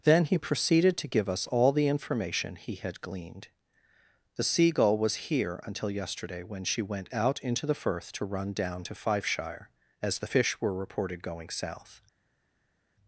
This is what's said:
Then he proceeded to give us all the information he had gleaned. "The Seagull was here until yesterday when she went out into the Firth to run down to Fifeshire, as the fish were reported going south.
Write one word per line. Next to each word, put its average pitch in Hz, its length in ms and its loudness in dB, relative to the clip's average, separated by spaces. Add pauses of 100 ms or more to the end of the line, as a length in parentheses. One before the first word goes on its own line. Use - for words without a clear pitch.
Then 160 220 8
he 165 140 4
proceeded 170 600 4
to - 100 -6
give 107 220 2
us 92 180 -2
all 123 240 6
the 147 160 4
information 110 680 -2
he 95 200 -8
had 92 260 -8
gleaned. 90 480 -10 (880)
"The 120 60 0
Seagull 135 540 4
was 107 300 0
here 98 380 0
until 104 240 -4
yesterday 90 520 -6
when 95 220 -8
she - 180 -2
went 98 320 -6
out 120 280 0
into 123 240 -2
the 143 100 0
Firth - 380 -4
to - 120 -4
run 98 280 -4
down 90 320 -4
to 104 100 -10
Fifeshire, 85 760 -2 (300)
as 104 200 -2
the 107 80 -6
fish - 340 2
were 101 140 0
reported 92 480 -4
going 85 260 -8
south. - 540 -10 (1040)